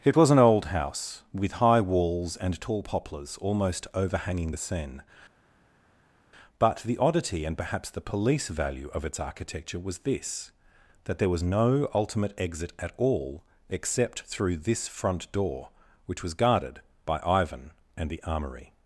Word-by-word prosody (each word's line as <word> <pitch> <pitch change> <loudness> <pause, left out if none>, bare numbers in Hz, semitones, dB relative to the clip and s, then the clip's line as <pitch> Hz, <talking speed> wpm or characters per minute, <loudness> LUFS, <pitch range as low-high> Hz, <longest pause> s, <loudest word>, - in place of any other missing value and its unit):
It 140 +2 +5
was 160 -3 +10
an 145 - +10
old 115 -4 +9
house, - - -4
with 100 +4 -4
high 115 0 +9
walls 85 -3 0
and 90 -3 -3
tall 105 +2 -3
poplars 75 -6 -6
almost 95 -2 -1
overhanging 90 -3 -2
the 75 - -6
Seine; 70 -7 -6 1.6
but 110 -1 +4
the 120 +2 -1
oddity 155 - +2
and 80 0 -5
perhaps - - -5
the - - -10
police 125 +8 +1
value 70 -5 -4
of - - -4
its - - -5
architecture 85 - -8
was 95 0 -8
this: - - -3 0.5
that - - -4
there 90 - +3
was 85 -1 -1
no 115 +10 +3
ultimate 105 -1 0
exit 85 -3 -5
at 85 -1 -6
all 90 - 0 0.3
except - - 0
through 90 -4 -1
this 115 +10 -1
front 95 -5 -3
door, 95 -11 -3 0.4
which - - -7
was 85 -3 -5
guarded 120 +2 +2 0.2
by - - -1
Ivan - - +1 0.2
and 80 - -4
the 80 +1 -8
armoury. 75 -6 -6
90 Hz, 155 wpm, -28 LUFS, 80-110 Hz, 1.6 s, was